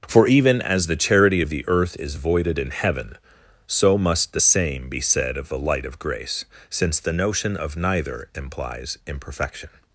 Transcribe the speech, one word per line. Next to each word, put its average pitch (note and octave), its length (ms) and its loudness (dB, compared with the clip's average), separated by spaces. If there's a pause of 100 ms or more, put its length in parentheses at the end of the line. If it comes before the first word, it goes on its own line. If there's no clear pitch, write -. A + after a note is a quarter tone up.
For A#2 200 8
even C3 340 6
as F#2 260 0
the E2 80 0
charity G2 460 4
of D#2+ 100 -2
the D2 180 -6
earth F2+ 320 0
is C#2 160 -8
voided E2 420 0
in C2 140 -4
heaven, C2 460 -4 (500)
so G2 300 4
must F2 360 0
the - 80 0
same C#2 480 2
be C2 140 -6
said C2 340 -2
of C#2 140 -8
the C2+ 100 -4
light C#2+ 260 -2
of B1+ 140 -12
grace, - 460 -6 (240)
since E2 300 0
the E2 120 -2
notion G2+ 460 -2
of D2+ 200 -6
neither E2 580 -2
implies B1+ 640 -10 (100)
imperfection. - 600 -8 (240)